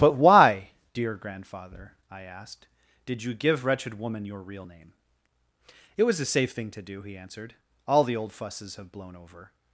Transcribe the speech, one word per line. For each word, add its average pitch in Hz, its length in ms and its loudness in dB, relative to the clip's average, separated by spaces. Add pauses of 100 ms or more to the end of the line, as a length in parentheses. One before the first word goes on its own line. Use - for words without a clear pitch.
"But 147 140 6
why, 135 560 8 (240)
dear 117 180 -2
grandfather," 95 800 -14 (160)
I 95 140 -16
asked, 92 440 -18 (380)
"did 120 160 -6
you 120 140 -6
give 139 280 0
wretched 127 360 -4
woman 110 260 -6
your 101 160 -10
real 95 240 -14
name?" 85 300 -20 (1040)
"It 208 60 4
was 226 180 2
a - 20 -2
safe 131 280 0
thing 110 180 -8
to 101 120 -14
do," 98 200 -14
he 98 160 -14
answered. 107 360 -16 (320)
"All 143 180 4
the 120 120 -2
old 110 160 -6
fusses 101 440 -12
have 95 160 -18
blown 92 220 -16
over. 87 380 -20 (220)